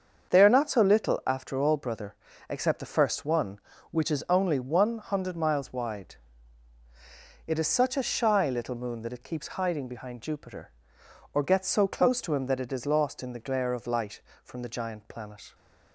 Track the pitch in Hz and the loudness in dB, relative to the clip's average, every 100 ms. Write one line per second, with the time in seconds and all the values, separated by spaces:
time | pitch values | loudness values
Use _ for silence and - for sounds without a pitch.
0 | _ _ _ 185 202 247 294 - 196 214 | _ _ _ 8 8 8 4 2 4 4
1 | - 117 - 135 - 135 147 151 127 113 | 2 0 0 -4 -4 0 2 2 -2 -6
2 | 101 _ _ - - 139 165 - - - | -8 _ _ -20 -10 -2 -2 -2 -2 2
3 | 135 - 143 160 104 101 _ - _ 160 | 2 2 0 0 0 -6 _ -20 _ -2
4 | 151 143 - 185 196 139 127 165 214 226 | 0 -2 2 2 2 -2 0 2 2 0
5 | - 196 185 170 160 147 135 127 120 104 | -4 -4 -4 -2 0 0 -4 -6 -6 -6
6 | 92 - - - - - - - - - | -10 -20 -20 -20 -20 -20 -20 -20 -20 -20
7 | - - - - - 156 156 - 254 277 | -20 -20 -20 -18 -4 -2 0 2 0 0
8 | 233 - 226 208 156 123 117 120 123 117 | -4 0 2 4 2 0 -4 -4 -4 -4
9 | 113 120 - 156 - - 185 160 131 120 | -6 -8 -8 -8 -6 -4 -2 -2 -6 -8
10 | 131 120 - 151 - 92 82 _ _ _ | -10 -8 -6 -6 -6 -14 -14 _ _ _
11 | - - - 147 143 185 - - 196 - | -20 -20 -4 -4 2 0 2 2 0 4
12 | 202 240 - 147 127 127 127 131 139 151 | 2 2 -2 -2 0 -2 -2 -4 0 2
13 | 147 - 127 120 123 131 127 123 117 120 | 0 -4 -10 -8 -4 -2 0 -2 -2 -2
14 | 107 - _ - - 123 120 123 117 107 | -2 -10 _ -20 -14 -10 -6 -6 -6 -8
15 | _ 117 107 104 - _ _ _ _ | _ -12 -12 -12 -20 _ _ _ _